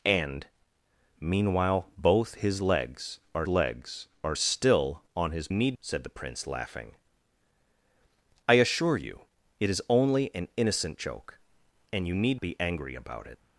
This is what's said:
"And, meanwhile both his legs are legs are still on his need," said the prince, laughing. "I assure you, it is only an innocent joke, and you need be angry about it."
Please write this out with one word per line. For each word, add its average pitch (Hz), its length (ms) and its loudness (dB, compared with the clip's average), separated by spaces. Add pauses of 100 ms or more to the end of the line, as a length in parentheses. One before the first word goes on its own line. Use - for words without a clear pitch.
"And, 76 440 0 (720)
meanwhile 92 760 0
both 92 380 4
his 98 260 -2
legs 80 580 -2 (160)
are 82 120 -2
legs 65 600 -2 (160)
are 78 120 -2
still 82 680 2 (120)
on 85 160 -2
his 80 200 -6
need," 120 300 0
said 65 220 -6
the 64 60 -12
prince, - 380 -12
laughing. 60 480 -10 (1500)
"I 120 80 8
assure 131 420 4
you, 57 280 -10 (340)
it 101 100 2
is 92 180 0
only 135 460 4
an 92 140 -4 (100)
innocent 101 400 0
joke, - 420 -10 (520)
and 92 160 -2
you 90 80 -2
need 123 260 0
be 85 200 -6
angry 78 340 -4
about 62 320 -12
it." 60 120 -18 (200)